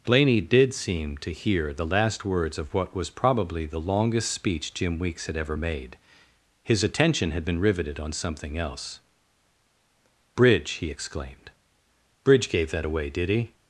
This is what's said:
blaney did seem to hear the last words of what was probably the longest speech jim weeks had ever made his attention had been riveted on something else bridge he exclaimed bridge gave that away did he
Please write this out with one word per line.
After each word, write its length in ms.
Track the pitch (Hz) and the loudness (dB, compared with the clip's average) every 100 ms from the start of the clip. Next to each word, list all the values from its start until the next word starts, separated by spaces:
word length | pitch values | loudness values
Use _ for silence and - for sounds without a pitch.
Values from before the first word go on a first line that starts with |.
blaney 380 | - 123 143 113 | 4 4 6 2
did 320 | 85 123 131 | 4 4 4
seem 440 | - - 87 76 71 | 0 -4 -4 -4 -6
to 120 | - | -8
hear 420 | - 110 92 76 | -4 0 0 0
the 120 | 71 | -4
last 400 | 82 95 110 - | 0 0 0 -2
words 320 | 101 92 80 82 | -2 -2 -2 -4
of 160 | 78 | -4
what 220 | 98 90 | -4 -4
was 140 | 95 85 | -6 -8
probably 560 | - 127 123 87 85 | -2 0 0 -2 -4
the 140 | 78 80 | -6 -6
longest 520 | 85 98 113 113 110 | -2 0 2 0 -2
speech 420 | - 107 85 - | -4 -2 -4 -6
jim 240 | - 92 82 | -4 -4 -2
weeks 300 | 90 82 - | -4 -6 -8
had 100 | 80 | -6
ever 180 | 76 | -4
made 440 | 78 82 76 - - _ - _ _ _ _ | -4 -4 -6 -10 -18 _ -20 _ _ _ _
his 200 | - 110 | 0 2
attention 480 | 101 - 160 151 87 | 2 2 2 2 0
had 120 | 82 | -2
been 160 | 80 85 | -2 2
riveted 400 | 104 90 76 73 | 2 0 -4 -6
on 120 | 76 | -6
something 460 | - 90 78 - 78 | -6 -6 -6 -8 -6
else 440 | 78 - - - _ _ _ _ _ _ _ _ _ _ _ _ _ - | -6 -8 -14 -16 _ _ _ _ _ _ _ _ _ _ _ _ _ 6
bridge 360 | 123 95 - | 8 8 2
he 180 | - 82 | -6 -8
exclaimed 640 | 71 - 78 67 67 - _ _ _ _ _ _ _ | -8 -8 -8 -10 -12 -20 _ _ _ _ _ _ _
bridge 260 | - 135 - | 6 6 6
gave 220 | 90 80 | -2 0
that 160 | 85 | -2
away 240 | 78 78 71 | -2 -4 -4
did 200 | 87 90 | -4 0
he 240 | 110 117 _ | 0 -2 _